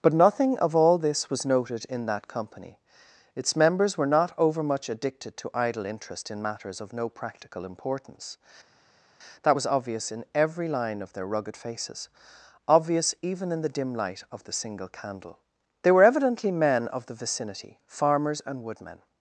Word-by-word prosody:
But 165 Hz, -, +6 dB
nothing 225 Hz, -, +5 dB
of 165 Hz, -4 st, 0 dB
all 165 Hz, +2 st, +7 dB
this 150 Hz, -3 st, -1 dB
was 135 Hz, -2 st, -3 dB
noted 125 Hz, -4 st, 0 dB
in 120 Hz, -3 st, -7 dB
that 105 Hz, -1 st, -4 dB
company; 115 Hz, -3 st, -10 dB, 0.6 s
its -, -, 0 dB
members 180 Hz, +5 st, +4 dB
were 145 Hz, -, +2 dB
not 155 Hz, +4 st, +3 dB
overmuch 155 Hz, -4 st, 0 dB
addicted 135 Hz, +4 st, -7 dB
to -, -, -9 dB
idle 120 Hz, -3 st, -2 dB
interest 110 Hz, +2 st, -9 dB
in 105 Hz, -1 st, -9 dB
matters 105 Hz, -3 st, -7 dB
of 105 Hz, -, -13 dB
no 115 Hz, -1 st, -4 dB
practical 95 Hz, -4 st, -11 dB
importance; 135 Hz, +9 st, -9 dB, 1.0 s
that -, -, +6 dB
was -, -, -1 dB
obvious 120 Hz, -6 st, -2 dB
in 115 Hz, +1 st, -10 dB
every 160 Hz, +3 st, +1 dB
line 115 Hz, -9 st, -3 dB
of 95 Hz, -, -14 dB
their 95 Hz, -1 st, -8 dB
rugged 105 Hz, +1 st, -5 dB
faces 115 Hz, -2 st, -8 dB, 0.6 s
obvious 165 Hz, +1 st, +4 dB
even 180 Hz, 0 st, -4 dB
in 160 Hz, -, -3 dB
the 155 Hz, -, -4 dB
dim 130 Hz, -3 st, -4 dB
light 95 Hz, -4 st, -5 dB
of -, -, -14 dB
the -, -, -17 dB
single 100 Hz, -4 st, -5 dB
candle. 100 Hz, -2 st, -13 dB, 0.4 s
They 180 Hz, -, +7 dB
were 185 Hz, +1 st, +9 dB
evidently 245 Hz, -5 st, +5 dB
men 145 Hz, -9 st, +2 dB
of 130 Hz, -2 st, -7 dB
the 125 Hz, -, -13 dB
vicinity 110 Hz, -3 st, -6 dB
farmers 145 Hz, 0 st, +1 dB
and 135 Hz, -3 st, -8 dB
woodmen. 110 Hz, -1 st, -13 dB
135 Hz, 170 wpm, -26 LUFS, 110-160 Hz, 1.0 s, were